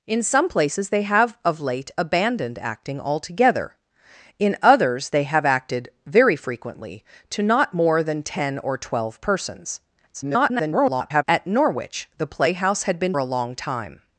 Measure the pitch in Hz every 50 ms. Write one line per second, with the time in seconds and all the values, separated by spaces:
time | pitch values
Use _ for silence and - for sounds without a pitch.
0 | _ - 220 233 220 - - 269 330 349 - 190 151 147 - - 202 - 214 208
1 | 208 202 208 208 233 233 214 _ _ 175 156 160 147 131 123 131 135 - - -
2 | 175 151 180 175 196 233 247 202 139 120 120 - 95 120 110 _ _ - 139 139
3 | - 143 147 156 - - 175 180 247 254 180 117 80 - _ _ _ _ _ _
4 | _ - - - - - _ _ 202 202 190 - - 220 269 254 175 127 123 131
5 | 143 - - 147 143 139 156 156 147 143 131 127 - - 127 123 120 - _ _
6 | _ 143 147 220 269 240 160 - - 131 120 - - 120 - - 113 95 87 110
7 | _ _ - - _ _ - - 208 208 226 262 294 - - 170 170 165 160 165
8 | 160 160 156 151 147 - - - 143 139 139 139 - 131 131 127 - - - 117
9 | 113 113 - _ - - 196 175 - - 90 - - - - - _ _ _ _
10 | _ _ _ - - 139 139 - 277 - 247 247 160 156 151 247 285 262 135 127
11 | - _ 151 151 147 - 170 - - 170 202 247 311 262 156 120 - - - -
12 | - _ _ _ 156 139 - - - 165 180 175 190 190 202 - - 208 180 165
13 | 185 185 185 143 131 127 131 127 120 120 127 - - 151 135 120 107 82 67 65
14 | _ _ _